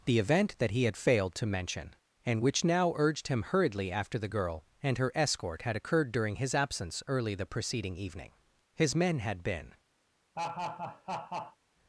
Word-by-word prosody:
The 125 -4 +5
event 160 - +4
that 120 -4 +1
he 125 +3 +3
had 115 - +1
failed 95 -4 +3
to - - -2
mention 95 -4 -4 0.3
and 115 -2 +1
which 135 +9 +4
now 175 -1 +4
urged 150 0 +2
him 130 -5 +1
hurriedly 100 - +1
after 105 +5 -2
the 110 - -4
girl 90 -7 -3 0.2
and 135 -4 +1
her 130 -1 +1
escort 155 -4 +1
had 115 -3 -2
occurred 155 +2 +1
during 110 -4 0
his 135 +2 -2
absence 140 - 0
early 125 -6 0
the - - -5
preceding 110 -6 -3
evening. 100 0 -10 0.4
His 160 -5 +4
men 170 -3 +3
had 100 -5 -4
been - - -4
120 Hz, 165 wpm, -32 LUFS, 100-145 Hz, 0.4 s, The